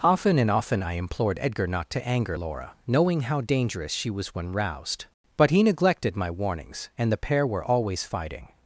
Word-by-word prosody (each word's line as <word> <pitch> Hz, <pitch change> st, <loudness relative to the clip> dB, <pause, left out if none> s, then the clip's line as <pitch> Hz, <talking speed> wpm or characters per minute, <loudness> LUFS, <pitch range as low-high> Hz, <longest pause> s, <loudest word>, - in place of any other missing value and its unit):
Often 185 Hz, -1 st, +5 dB
and 115 Hz, -4 st, +4 dB
often 110 Hz, 0 st, +1 dB
I 85 Hz, -2 st, -4 dB
implored 85 Hz, -2 st, -2 dB
Edgar 95 Hz, -, -1 dB
not 90 Hz, -2 st, -4 dB
to 125 Hz, -2 st, -4 dB
anger 120 Hz, -8 st, 0 dB
Laura, 80 Hz, -2 st, -7 dB
knowing 165 Hz, +6 st, +3 dB
how 140 Hz, +3 st, -1 dB
dangerous 125 Hz, -2 st, -1 dB
she 115 Hz, -, -1 dB
was 100 Hz, -2 st, -6 dB
when 90 Hz, 0 st, -6 dB
roused. 95 Hz, -9 st, -3 dB, 0.3 s
But 150 Hz, -1 st, +7 dB
he 190 Hz, +7 st, +6 dB
neglected 185 Hz, -, +3 dB
my 90 Hz, -4 st, -2 dB
warnings, 85 Hz, -2 st, -6 dB
and 115 Hz, -1 st, +1 dB
the 110 Hz, -, +2 dB
pair 145 Hz, -1 st, +1 dB
were -, -, -4 dB
always 110 Hz, -8 st, +1 dB
fighting. -, -, -8 dB
115 Hz, 195 wpm, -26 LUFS, 90-145 Hz, 0.3 s, But